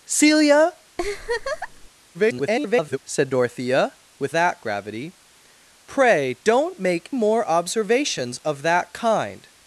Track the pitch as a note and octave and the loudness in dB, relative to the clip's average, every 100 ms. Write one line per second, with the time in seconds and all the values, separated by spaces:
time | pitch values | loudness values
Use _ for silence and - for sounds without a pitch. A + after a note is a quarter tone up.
0 | - - D4+ D4+ D4+ C#4+ E4 - _ - | -4 4 4 6 6 6 4 0 _ -6
1 | G4 G4 - A#4 C5+ D5+ - - - _ | -6 -6 -6 -6 -6 -10 -12 -18 -20 _
2 | _ E3+ G#3+ B2 C#3 A#3 D4 A#3 D3+ C3 | _ -2 -2 0 -2 -2 0 -2 -2 -8
3 | - - C3+ C3 B2 - B2 C3+ A3+ - | -6 -2 0 0 -2 -4 0 0 0 -6
4 | _ _ C3+ E3 F3 - A2+ G2+ G2+ G#2+ | _ _ -4 0 0 -2 -6 -6 -8 -12
5 | D#3 _ _ _ _ _ _ _ - - | -12 _ _ _ _ _ _ _ -8 2
6 | B3+ F3 C3+ B2 G#3 A#3+ E4 F#4 F#3 E3+ | 4 4 2 0 2 2 0 -2 -2 -2
7 | - C4+ G#3 A3+ F3 E3 F3 A3+ G3+ B3 | -4 -2 0 0 2 0 0 -6 0 0
8 | D4 - B2 B2 D#3 C#3 D3+ F3 - - | 0 -6 -8 -6 -6 -4 0 0 -2 -4
9 | A#3 G3 A2 F#2+ - _ | -2 0 -2 -10 -20 _